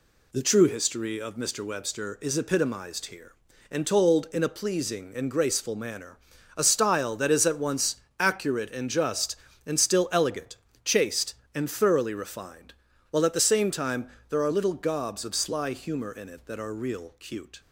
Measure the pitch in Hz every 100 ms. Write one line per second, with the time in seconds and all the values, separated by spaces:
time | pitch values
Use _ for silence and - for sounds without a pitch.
0 | _ _ _ 131 131 208 156 110 - 117
1 | 113 110 110 107 120 - 104 101 95 -
2 | 104 101 147 139 151 180 139 104 90 82
3 | - 85 82 _ _ _ _ 147 151 202
4 | 180 160 147 170 156 - 208 180 120 104
5 | 92 120 135 143 143 - - 107 117 104
6 | 87 90 _ - - - 151 - 214 170
7 | 123 110 139 151 165 147 143 139 - -
8 | _ - 190 190 147 120 107 127 127 156
9 | 143 98 - - - _ - 151 - 185
10 | 175 175 147 - - - _ _ - 214
11 | 123 - - - _ 151 147 - 208 160
12 | 113 104 98 - 92 82 90 _ _ _
13 | _ 156 165 160 - 214 208 160 135 123
14 | 123 - _ 151 147 180 196 165 160 156
15 | 120 104 117 - - 156 143 123 - 147
16 | 107 101 95 85 - 110 107 107 127 98
17 | 82 _ - 107 - - _